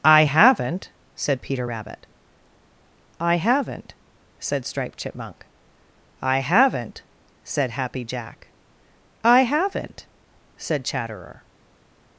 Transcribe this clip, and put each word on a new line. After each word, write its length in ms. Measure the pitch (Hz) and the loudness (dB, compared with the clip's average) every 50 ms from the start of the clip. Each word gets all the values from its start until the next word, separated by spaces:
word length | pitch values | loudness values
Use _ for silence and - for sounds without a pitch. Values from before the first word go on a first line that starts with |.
| - | 6
"I 200 | 156 156 156 | 6 6 6
haven't," 680 | 156 143 139 156 185 247 254 - 127 123 160 190 - - _ _ _ _ _ | 6 4 4 6 6 6 6 4 -2 -2 -4 -4 -8 -12 _ _ _ _ _
said 260 | - - - 139 127 | -6 -2 -2 -2 -2
Peter 240 | - - 139 123 123 | -2 -4 -4 -4 -2
Rabbit. 420 | 120 117 110 107 - - - - _ _ _ _ _ _ _ _ _ _ _ _ _ _ _ _ _ _ _ _ _ _ _ | -4 -6 -6 -8 -10 -14 -14 -16 _ _ _ _ _ _ _ _ _ _ _ _ _ _ _ _ _ _ _ _ _ _ _
"I 180 | 170 170 170 | 0 0 0
haven't," 580 | 170 156 220 254 285 247 147 117 - - - - _ _ _ _ _ _ _ _ _ | 2 2 2 2 0 0 -4 -8 -10 -10 -16 -20 _ _ _ _ _ _ _ _ _
said 280 | - - 147 139 127 | -6 -4 -4 -4 -4
Striped 320 | - - 139 127 - - - | -4 -6 -6 -6 -6 -8 -8
Chipmunk. 480 | - 131 - 123 113 107 - _ - _ _ _ _ _ _ _ _ _ _ _ _ _ _ _ | -10 -8 -8 -8 -10 -10 -12 _ -20 _ _ _ _ _ _ _ _ _ _ _ _ _ _ _
"I 200 | - 131 131 135 | -2 -2 0 0
haven't," 640 | 127 131 170 208 262 254 175 127 117 107 - - - _ _ _ _ _ _ _ | 0 2 4 4 4 4 2 -2 -6 -8 -12 -16 -20 _ _ _ _ _ _ _
said 280 | _ - - 151 135 120 | _ -6 -2 -2 -2 -2
Happy 340 | 110 139 131 123 - 135 120 | -2 -4 -4 -4 -4 -6 -6
Jack. 460 | 113 - 123 113 107 - _ - _ _ _ _ _ _ _ _ _ _ _ _ _ _ _ - | -6 -6 -8 -8 -10 -14 _ -20 _ _ _ _ _ _ _ _ _ _ _ _ _ _ _ 4
"I 200 | 233 240 254 254 | 6 6 6 6
haven't," 640 | 226 277 311 359 403 - - - - - - - _ _ _ _ _ _ _ _ _ _ | 4 0 0 0 -2 -2 -4 -6 -6 -12 -18 -20 _ _ _ _ _ _ _ _ _ _
said 260 | - - - 160 139 127 | -14 -4 -2 -2 -2 -2
Chatterer. 640 | - - 131 117 113 110 92 90 - - - _ _ _ _ _ _ _ _ _ _ _ _ _ _ _ | -4 -4 -4 -4 -6 -8 -10 -12 -14 -16 -18 _ _ _ _ _ _ _ _ _ _ _ _ _ _ _